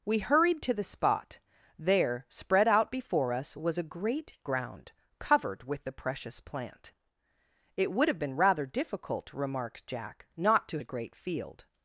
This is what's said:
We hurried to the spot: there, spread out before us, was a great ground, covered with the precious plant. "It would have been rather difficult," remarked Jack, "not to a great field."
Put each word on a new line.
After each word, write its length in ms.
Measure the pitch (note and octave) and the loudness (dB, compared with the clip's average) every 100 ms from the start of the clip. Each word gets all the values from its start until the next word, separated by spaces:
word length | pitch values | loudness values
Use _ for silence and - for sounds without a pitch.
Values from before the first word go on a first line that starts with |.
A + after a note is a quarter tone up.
We 160 | - A3 | 0 -2
hurried 420 | G3 D4+ F4 D#4+ | 4 4 6 2
to 100 | - | 0
the 100 | G#3 | -2
spot: 560 | G3+ - D3 A2 - - _ _ _ - | -2 0 2 2 -4 -18 _ _ _ -4
there, 480 | D#3+ G3 C3+ B2 - | 2 4 4 0 -4
spread 400 | - - F#3+ A3 | -6 2 4 6
out 240 | G#3+ A3 | 4 2
before 420 | C4 - E3 B2+ | -4 0 0 2
us, 220 | B2 B2+ | 0 -2
was 220 | - E3 D#3+ | -2 0 0
a 60 | |
great 540 | D#3+ E3+ G#3 C#4+ D4+ - | -4 -4 -2 -2 -6 -10
ground, 480 | - C3 A#2+ G#2+ - _ _ _ | -4 -2 -2 -10 -18 _ _ _
covered 460 | - G3 A#2+ F#2+ | 2 4 4 -6
with 200 | B2+ C#3+ | -6 -6
the 80 | - | -6
precious 480 | - B2+ C3+ A#2 - | -6 -6 -4 -8 -10
plant. 520 | - C#3 B2 - - _ _ _ _ _ _ _ _ - | -8 -8 -8 -12 -18 _ _ _ _ _ _ _ _ -2
"It 160 | E3 | 0
would 160 | F#3+ D#4 | 2 0
have 100 | F3+ | 0
been 180 | C#3+ C3+ | -4 2
rather 300 | F#3+ D#3+ C3+ | 2 2 -2
difficult," 680 | B3 D#4 F#3+ - G#2+ - | -4 -4 -8 -6 -6 -6
remarked 540 | C#3 C#3 C3+ A#2+ - - | -6 -4 -4 -6 -10 -10
Jack, 400 | A#2+ G#2+ - - - | -8 -10 -14 -20 -2
"not 320 | F#3+ A3 - | 2 2 0
to 100 | D#3 | -8
a 60 | |
great 300 | A#2 B2 A2+ | -6 -8 -8
field." 500 | - - D#3 D#2 - - _ | -10 -6 -6 -6 -12 -20 _